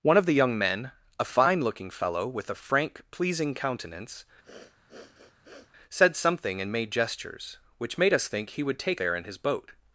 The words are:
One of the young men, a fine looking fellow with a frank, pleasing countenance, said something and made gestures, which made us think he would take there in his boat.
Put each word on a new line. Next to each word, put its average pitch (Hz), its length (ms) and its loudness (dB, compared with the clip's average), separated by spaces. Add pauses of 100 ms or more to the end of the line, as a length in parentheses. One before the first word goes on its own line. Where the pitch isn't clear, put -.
One 160 140 8
of 196 80 6
the 170 80 2
young 131 240 4
men, 101 340 0 (280)
a - 60 0
fine 170 360 4
looking 101 300 -2
fellow 87 340 -2
with 120 240 -6
a 101 60 -4
frank, - 460 -2 (100)
pleasing 165 420 -2
countenance, 107 720 -8 (1600)
said 180 260 6
something 107 460 0
and 101 100 -4
made 113 200 -2
gestures, - 680 -4 (220)
which - 180 -6
made 190 160 4
us 135 140 2
think 107 220 -6
he - 120 -6
would 139 160 -2
take - 240 -4
there 87 200 -2
in 87 80 -6
his 98 140 -14
boat. - 340 -4 (240)